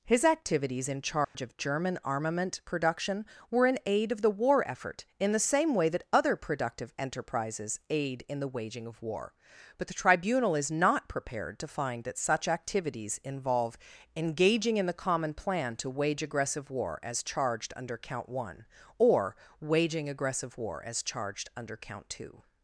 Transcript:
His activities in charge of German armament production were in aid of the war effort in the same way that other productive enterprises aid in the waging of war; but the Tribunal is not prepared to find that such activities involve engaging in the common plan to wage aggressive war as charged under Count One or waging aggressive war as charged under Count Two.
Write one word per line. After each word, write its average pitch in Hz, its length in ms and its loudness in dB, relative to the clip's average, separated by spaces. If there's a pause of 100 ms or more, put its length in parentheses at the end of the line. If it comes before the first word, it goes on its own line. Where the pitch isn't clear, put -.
His 233 220 4
activities 139 640 2
in 139 140 -4
charge - 400 -2
of 117 140 -12
German 170 460 -2
armament 160 640 -2
production 175 600 0 (260)
were 247 160 4
in 254 180 2
aid 208 260 2
of 214 100 -2
the 214 100 6
war 247 360 4
effort - 380 -10 (140)
in 202 120 2
the 214 80 2
same 285 360 2
way 165 140 6
that - 220 -2
other 269 240 4
productive 127 640 -4
enterprises 113 920 -4
aid 143 400 -2
in 143 120 -6
the 139 80 -4
waging 113 400 -8
of 113 160 -14
war; 101 320 -6 (420)
but 175 100 -6
the - 140 -10
Tribunal 196 540 4
is 147 160 -2
not 185 360 2
prepared 101 520 -8
to 160 80 -6
find 123 380 -4
that - 120 -6
such - 300 0
activities 156 760 -2
involve 127 540 0 (380)
engaging 190 600 4
in 190 100 2
the 175 120 -4
common 165 360 0
plan 151 400 -2
to 135 140 -6
wage 147 340 0
aggressive 143 480 -2
war 104 320 -2
as 120 180 -4
charged 120 540 -2
under 123 200 -8
Count - 320 -8
One 110 380 -8 (320)
or 143 380 6 (240)
waging 156 480 2
aggressive 135 500 -4
war 101 240 -6
as 117 200 -6
charged - 560 -6
under 110 180 -10
Count - 320 -14
Two. - 340 -12 (220)